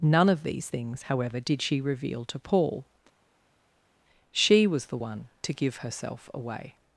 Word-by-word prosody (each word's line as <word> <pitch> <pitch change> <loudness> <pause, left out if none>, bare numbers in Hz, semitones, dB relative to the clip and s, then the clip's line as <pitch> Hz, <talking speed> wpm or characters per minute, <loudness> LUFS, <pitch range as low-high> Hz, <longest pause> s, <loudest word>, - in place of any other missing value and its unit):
None 165 +4 +7
of 180 -6 +3
these 160 - -5
things, 120 +3 -7
however, 125 -3 -2
did 130 +2 -1
she 140 +1 +1
reveal 135 -3 -4
to 140 - -8
Paul. 155 -3 +1 1.5
She 210 0 +8
was 150 - 0
the - - -6
one 110 -2 -8 0.2
to 165 - -2
give 135 -4 -2
herself 120 -2 -9
away. - - -9
135 Hz, 155 wpm, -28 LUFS, 120-160 Hz, 1.5 s, She